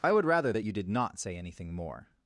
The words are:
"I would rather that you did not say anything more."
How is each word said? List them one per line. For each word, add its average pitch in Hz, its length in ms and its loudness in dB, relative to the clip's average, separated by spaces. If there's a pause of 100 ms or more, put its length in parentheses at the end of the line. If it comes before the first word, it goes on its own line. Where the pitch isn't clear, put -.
"I 165 80 4
would 208 140 6
rather 160 260 4
that 107 140 0
you 107 100 -2
did 92 160 -4
not 117 300 0
say 90 180 -6
anything 87 360 -10
more." 80 360 -8 (160)